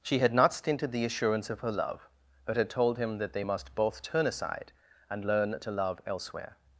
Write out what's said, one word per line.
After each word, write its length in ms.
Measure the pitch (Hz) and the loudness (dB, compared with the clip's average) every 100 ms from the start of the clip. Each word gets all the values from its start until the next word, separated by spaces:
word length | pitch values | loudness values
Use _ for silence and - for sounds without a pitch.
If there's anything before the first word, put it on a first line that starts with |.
She 140 | - 135 | 0 2
had 160 | 123 | 4
not 180 | 120 143 | 6 6
stinted 400 | - - 147 139 | 4 -2 -2 -2
the 140 | 120 | -2
assurance 460 | 117 - 113 107 104 | -2 0 2 2 -2
of 80 | 110 | -4
her 120 | 117 | -2
love, 380 | 101 69 - - _ _ _ | -2 -2 -6 -14 _ _ _
but 120 | - 113 | -2 0
had 140 | 107 | 0
told 260 | 131 120 120 | 2 2 2
him 220 | 117 107 | -2 -2
that 140 | 104 | -4
they 100 | 101 | -2
must 340 | 98 98 - | -2 -2 -4
both 300 | - 110 - | 0 0 0
turn 240 | - 160 147 | -2 0 0
aside 480 | - 80 - - _ _ _ _ | -2 -6 -6 -10 _ _ _ _
and 140 | 101 | -4
learn 340 | 101 104 104 107 | 2 2 2 -2
to 120 | 113 | -4
love 300 | 101 95 90 - | -2 -2 -2 -6
elsewhere. 520 | 92 - 82 - - _ | -6 -6 -10 -12 -18 _